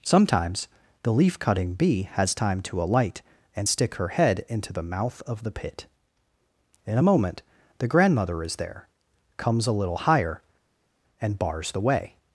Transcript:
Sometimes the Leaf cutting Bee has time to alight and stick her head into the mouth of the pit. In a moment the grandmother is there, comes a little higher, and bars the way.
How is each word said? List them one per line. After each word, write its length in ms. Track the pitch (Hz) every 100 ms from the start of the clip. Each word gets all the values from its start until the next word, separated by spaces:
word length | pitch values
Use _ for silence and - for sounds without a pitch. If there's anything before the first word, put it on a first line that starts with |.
Sometimes 640 | - 180 208 92 85 95 - _ _ _
the 100 | 120
Leaf 260 | 113 180 -
cutting 360 | - 95 90
Bee 280 | 90 180 101 95
has 220 | - 95
time 260 | - 107 92
to 200 | - 92
alight 400 | 85 120 107 - _ _ _
and 140 | - 101
stick 280 | - 123
her 140 | - 101
head 360 | - 151 92 -
into 260 | 113 -
the 100 | 90
mouth 400 | 82 92 120 -
of 180 | - 113
the 80 | 113
pit. 360 | - - - - _ _ _ _ _ _ _ _ _
In 120 | - 113
a 60 |
moment 420 | 180 180 92 - _ _ _ _
the 80 | 120
grandmother 560 | 156 196 135 87 85
is 140 | 80 -
there, 320 | - - - _ _ _ _ -
comes 300 | 120 117 110
a 60 |
little 260 | 104 92 85
higher, 440 | - 156 85 78 _ _ _ _ _ _ _ _
and 180 | 110 101
bars 320 | 90 80 82
the 100 | 95
way. 360 | 110 127 - _ _